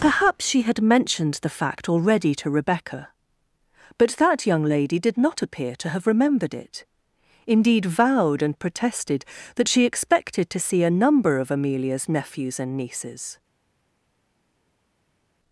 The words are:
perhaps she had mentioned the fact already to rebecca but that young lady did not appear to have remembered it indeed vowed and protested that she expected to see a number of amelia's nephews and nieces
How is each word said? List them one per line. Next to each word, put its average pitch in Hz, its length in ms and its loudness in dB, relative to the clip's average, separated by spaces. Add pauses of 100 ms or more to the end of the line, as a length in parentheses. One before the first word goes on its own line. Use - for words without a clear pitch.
perhaps 349 460 2
she 254 160 2
had 226 180 -2
mentioned 214 600 2
the 156 120 -4
fact - 320 -4
already 170 460 2
to - 160 -6
rebecca 147 600 -2 (920)
but 233 180 2
that 311 300 2
young 160 180 2
lady 147 320 0
did 208 180 0
not 285 280 0
appear 123 320 -8
to - 140 -8
have 180 180 -2
remembered 220 480 2
it - 300 -16 (600)
indeed 220 400 4
vowed 185 560 2
and 151 160 0
protested - 680 -4 (320)
that 240 100 2
she 247 180 4
expected - 640 -2
to 190 100 -6
see 180 220 0
a 170 160 2
number 214 400 4
of 131 140 -2
amelia's 135 580 -2
nephews 139 500 -4
and 131 160 -6
nieces - 600 -10 (2250)